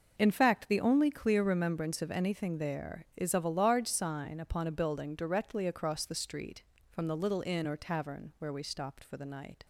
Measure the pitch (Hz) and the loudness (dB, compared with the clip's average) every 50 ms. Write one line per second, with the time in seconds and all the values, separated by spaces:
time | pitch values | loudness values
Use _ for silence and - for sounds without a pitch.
0 | _ _ _ - 214 214 190 - 269 247 208 - - - 208 196 - 226 262 285 | _ _ _ 4 4 4 6 8 6 6 6 4 0 0 0 2 4 6 6 6
1 | 302 294 285 - - 226 214 208 202 196 185 175 165 170 165 160 156 160 165 - | 4 4 0 0 2 2 4 4 4 2 2 2 2 0 0 0 -2 -4 -2 -4
2 | 165 151 175 180 180 196 208 - 214 180 165 151 151 143 139 - - - - - | -4 -2 0 0 0 0 -2 -2 -4 -4 -2 -2 -2 -2 -2 -4 -6 -8 -10 -12
3 | 165 _ _ - 180 175 - 180 165 170 160 180 196 226 240 247 233 - - - | -14 _ _ -4 -2 2 2 2 2 0 2 4 4 4 4 4 2 0 -2 -2
4 | 196 165 160 147 143 151 156 160 160 - - 170 165 160 156 147 170 156 151 139 | -2 -2 -2 -4 -6 -6 -8 -8 -6 -4 -2 -2 -2 -2 0 0 0 0 0 -2
5 | 143 147 151 - 170 160 180 202 220 - - 214 190 180 165 - - 156 156 - | -4 -8 -6 -4 -2 0 0 0 0 -2 -4 -2 -2 -2 -2 0 -2 -2 -2 -2
6 | - - 165 - - - - 147 - - - - _ _ _ _ _ _ - - | -4 -4 -4 -6 -6 -6 -8 -8 -8 -10 -12 -14 _ _ _ _ _ _ -6 -4
7 | 165 160 156 156 180 208 202 185 - - 180 170 160 147 147 - - - 175 156 | -2 -2 -2 0 0 0 0 0 0 -2 -2 0 0 -2 -4 -6 -4 -2 -2 -2
8 | 147 147 139 - - 147 - _ 160 151 139 139 147 - - - 143 135 - - | -2 -4 -8 -10 -12 -14 -12 _ -6 -6 -4 -6 -6 -6 -6 -6 -6 -8 -8 -14
9 | - - - 139 139 139 139 135 135 - - _ - | -14 -12 -10 -10 -8 -10 -10 -10 -10 -12 -14 _ -20